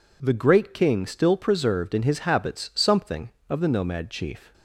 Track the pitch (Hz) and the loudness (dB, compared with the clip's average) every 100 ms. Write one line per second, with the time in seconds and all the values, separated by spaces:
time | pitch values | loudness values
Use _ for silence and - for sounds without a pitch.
0 | _ _ 131 113 123 190 - - 170 104 | _ _ -2 2 4 4 4 0 2 2
1 | 92 - 165 190 - 196 131 92 87 110 | -2 0 2 2 0 0 0 0 -2 -2
2 | 120 151 180 143 101 - - - - 208 | 0 -2 0 -2 -2 -10 -10 -2 2 0
3 | - 78 - _ _ 147 170 110 90 85 | 0 -10 -10 _ _ -4 0 0 -2 -4
4 | 82 - 80 65 - _ | -8 -8 -8 -8 -18 _